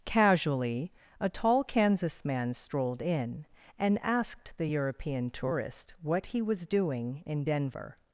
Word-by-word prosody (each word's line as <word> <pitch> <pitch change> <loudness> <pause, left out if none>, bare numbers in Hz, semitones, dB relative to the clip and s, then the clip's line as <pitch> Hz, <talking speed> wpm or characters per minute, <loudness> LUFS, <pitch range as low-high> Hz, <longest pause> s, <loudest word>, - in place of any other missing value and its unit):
Casually 155 - +4 0.3
a 195 - +2
tall 235 +7 +3
Kansas 200 - +2
man 125 -3 -1
strolled 125 -2 -2
in 155 -3 -2 0.3
and 200 +1 +3
asked 235 -1 -1
the 165 -2 -1
European 135 -3 -2
tourist 130 0 -4
what 170 +5 0
he 240 -1 -1
was 215 -6 -1
doing 145 -8 -1
in 150 -2 -2
Denver. 145 -3 -2
155 Hz, 135 wpm, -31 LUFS, 130-200 Hz, 0.3 s, Casually